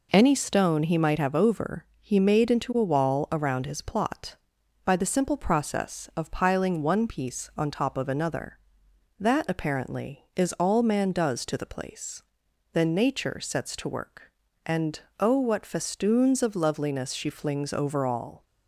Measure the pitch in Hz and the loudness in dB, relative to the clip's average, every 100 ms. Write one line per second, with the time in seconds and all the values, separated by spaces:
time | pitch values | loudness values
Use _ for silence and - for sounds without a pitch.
0 | _ 185 254 277 - 202 185 156 160 170 | _ 6 6 4 2 2 4 2 2 2
1 | 156 151 139 147 220 196 - - _ _ | 2 2 0 4 2 2 -6 -10 _ _
2 | _ 202 190 214 233 240 - 240 202 143 | _ 2 4 4 4 2 0 0 2 2
3 | 135 135 - 160 147 127 143 147 - 220 | 2 0 -2 -2 0 -2 -4 -8 -6 -4
4 | 180 - - - _ _ _ _ - 185 | -4 -6 -14 -18 _ _ _ _ 0 2
5 | 190 269 277 285 - 160 151 - - - | 2 0 0 -2 0 0 0 -4 -6 -10
6 | - - 160 - 185 190 185 170 147 196 | -8 -8 -6 0 2 2 0 0 0 0
7 | 226 - 127 - - - 147 - 139 135 | 0 -4 -8 -8 -12 -4 -4 -2 -4 -2
8 | 131 135 165 151 - - _ _ _ _ | -2 -2 -2 -4 -10 -16 _ _ _ _
9 | _ _ 196 - - 180 156 139 - 127 | _ _ 0 0 -2 -4 -2 -4 -4 -8
10 | 123 - _ - 180 - 180 220 233 208 | -8 -14 _ -2 -2 0 2 4 2 2
11 | 190 180 160 120 - - - - - - | 0 0 0 -2 -4 -6 -8 -10 -12 -12
12 | - - _ _ _ _ _ 170 165 170 | -14 -16 _ _ _ _ _ 0 2 2
13 | 254 - - - - 139 - - - 120 | 0 0 -8 -8 -6 -6 -6 -8 -8 -8
14 | - - - _ _ _ - 165 160 151 | -10 -16 -20 _ _ _ -4 -2 -2 -6
15 | _ - 208 269 247 208 - 240 - - | _ -2 2 2 2 -2 -2 -6 -6 -2
16 | 196 233 262 254 233 196 156 151 147 139 | 2 4 4 2 0 2 0 0 -2 -2
17 | 131 - 151 - 151 143 143 - 143 143 | -6 -6 -8 -4 -4 -2 -4 -4 -2 0
18 | 131 120 - - _ _ | -2 -2 -8 -16 _ _